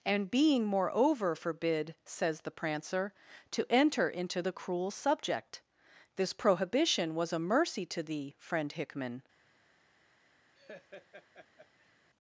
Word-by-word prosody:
'And 200 Hz, -1 st, +1 dB
being 270 Hz, -3 st, +5 dB
moreover 200 Hz, -, +2 dB
forbid,' 165 Hz, -1 st, -2 dB
says 160 Hz, -4 st, -2 dB
the 155 Hz, -, -8 dB
prancer, 170 Hz, +6 st, -3 dB, 0.4 s
'to 225 Hz, -, -2 dB
enter 280 Hz, +6 st, +5 dB
into 180 Hz, 0 st, -3 dB
the 185 Hz, +1 st, -2 dB
cruel 180 Hz, +2 st, -4 dB
subject.' 290 Hz, +6 st, -2 dB, 0.5 s
This 190 Hz, -1 st, -1 dB
prohibition 190 Hz, -, +3 dB
was 170 Hz, +1 st, -1 dB
a 170 Hz, -, -1 dB
mercy 220 Hz, -, +1 dB
to 170 Hz, -, -4 dB
thee, 145 Hz, -2 st, -7 dB
friend 155 Hz, -4 st, -3 dB
Hickman! 135 Hz, -5 st, -7 dB
180 Hz, 105 wpm, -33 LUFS, 160-210 Hz, 0.5 s, being